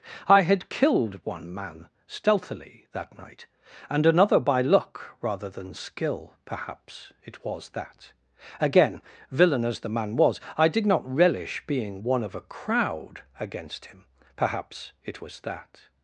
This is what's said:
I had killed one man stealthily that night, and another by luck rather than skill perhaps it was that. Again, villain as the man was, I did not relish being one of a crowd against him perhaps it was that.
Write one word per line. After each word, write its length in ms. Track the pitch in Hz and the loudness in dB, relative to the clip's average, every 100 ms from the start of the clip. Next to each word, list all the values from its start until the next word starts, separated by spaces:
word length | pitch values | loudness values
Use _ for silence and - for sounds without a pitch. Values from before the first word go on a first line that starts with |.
| - - - | -18 -12 6
I 140 | 196 | 6
had 280 | 165 196 - | 6 0 0
killed 500 | - 302 214 113 95 | 2 4 4 2 -4
one 300 | - 87 82 | -8 -8 -10
man 360 | 92 98 80 - _ _ | -10 -10 -12 -20 _ _
stealthily 800 | - - 208 - - - - _ | -2 2 2 -2 -12 -12 -20 _
that 260 | 95 - - | -10 -10 -14
night, 280 | - - - _ _ - - | -20 -20 -20 _ _ -20 -4
and 160 | 147 | 2
another 340 | 156 165 208 190 | 4 6 6 4
by 220 | 131 127 | 4 2
luck 560 | 127 190 - - - - | 4 4 2 -16 -16 -6
rather 280 | 113 98 101 | -4 -4 -6
than 240 | 95 92 | -10 -12
skill 600 | - - - 156 104 82 _ | -12 -14 -6 -4 -4 -10 _
perhaps 680 | - - - - - - - _ | -10 -8 -8 -12 -18 -20 -20 _
it 200 | - - | -20 -12
was 260 | 110 87 - | -8 -8 -8
that. 440 | - - _ - _ _ _ - - | -10 -10 _ -20 _ _ _ -20 -2
Again, 420 | 151 180 156 - - - - | 4 6 4 0 -16 -20 -8
villain 360 | 131 175 135 | 2 4 4
as 160 | 117 113 | 0 -4
the 80 | 107 | -4
man 260 | 113 104 | -4 -2
was, 240 | 120 151 104 - - | 2 2 2 -8 2
I 100 | 165 | 2
did 180 | 220 | 2
not 220 | 208 170 131 | 2 0 0
relish 560 | 131 175 101 82 - - | 2 2 2 -6 -10 -4
being 360 | 139 104 95 | -4 -4 -4
one 200 | 113 131 | -2 0
of 120 | 104 | -2
a 60 | 95 | -8
crowd 800 | _ - - 240 165 82 - - - - | _ -12 -2 0 0 -4 -10 -16 -20 -10
against 460 | 107 98 82 - | -8 -8 -10 -14
him 200 | - 95 _ _ _ - | -16 -20 _ _ _ -2
perhaps 500 | 120 107 - - - _ | -2 -2 -8 -16 -18 _
it 160 | - - | -14 -12
was 220 | 80 - | -14 -12
that. 480 | 113 87 - - _ _ | -10 -10 -14 -20 _ _